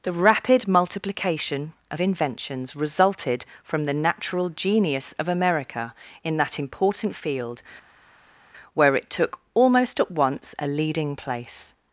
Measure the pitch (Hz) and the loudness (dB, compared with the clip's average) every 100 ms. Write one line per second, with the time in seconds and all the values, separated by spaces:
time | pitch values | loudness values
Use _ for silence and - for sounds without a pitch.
0 | - 170 190 214 - 254 196 185 180 196 | -4 4 4 4 4 4 6 2 2 -4
1 | 196 - 190 156 - 139 156 - _ 151 | -6 -4 -4 -2 -4 -4 -6 -12 _ -2
2 | 185 180 147 113 - 131 127 143 147 - | -2 0 -2 -4 -8 -6 -8 -4 -2 2
3 | 190 190 143 127 - - - 156 147 143 | 2 2 -4 -4 -6 -18 -6 -2 0 0
4 | 160 - - 180 180 156 190 220 185 135 | 0 -2 -4 -2 -4 -2 0 2 2 0
5 | - - 160 180 180 165 - 120 117 - | -4 -4 -2 0 2 0 -4 -8 -8 -12
6 | - - 165 156 143 - 139 - 196 196 | -20 -10 -4 0 0 -2 -8 0 0 0
7 | 208 - 160 135 120 120 - - _ _ | -6 -6 -6 -4 -6 -10 -16 -20 _ _
8 | _ _ _ _ _ - - - 143 135 | _ _ _ _ _ -20 -8 4 4 4
9 | - - - - _ - 254 247 247 - | -2 0 0 -2 _ 4 6 6 2 0
10 | - 160 135 143 - - 143 143 156 156 | -2 2 0 0 -6 -4 -4 -2 -2 -2
11 | 147 143 - 120 120 - - _ _ | -4 -6 -6 -8 -6 -8 -10 _ _